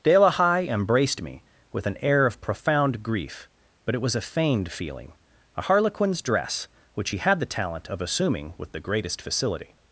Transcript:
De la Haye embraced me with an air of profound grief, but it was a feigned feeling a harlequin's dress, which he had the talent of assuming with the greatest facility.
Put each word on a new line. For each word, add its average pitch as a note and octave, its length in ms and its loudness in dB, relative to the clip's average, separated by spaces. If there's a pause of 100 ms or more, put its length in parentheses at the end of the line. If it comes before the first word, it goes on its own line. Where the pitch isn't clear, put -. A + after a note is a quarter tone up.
De E3 140 8
la G3 140 8
Haye F3 360 2
embraced A#2+ 560 2
me C2+ 200 -10 (320)
with G2+ 120 -4
an G2 140 -2
air C#3 260 4
of A2+ 140 -2
profound C#3 640 0
grief, G#2+ 480 -4 (340)
but A2+ 100 -2
it A#2+ 80 -2
was B2 140 0
a A2 60 -2
feigned B2 500 0
feeling C2+ 400 -10 (440)
a C#3 60 -4
harlequin's G3+ 600 2
dress, - 460 -2 (260)
which - 160 -4
he G2+ 100 -4
had F#3 220 2
the C#3 60 0
talent E2+ 420 -6
of F#2 120 -6
assuming F2 580 -2
with - 160 -10
the D#2+ 60 -8
greatest F#2 400 -4
facility. - 580 -6 (140)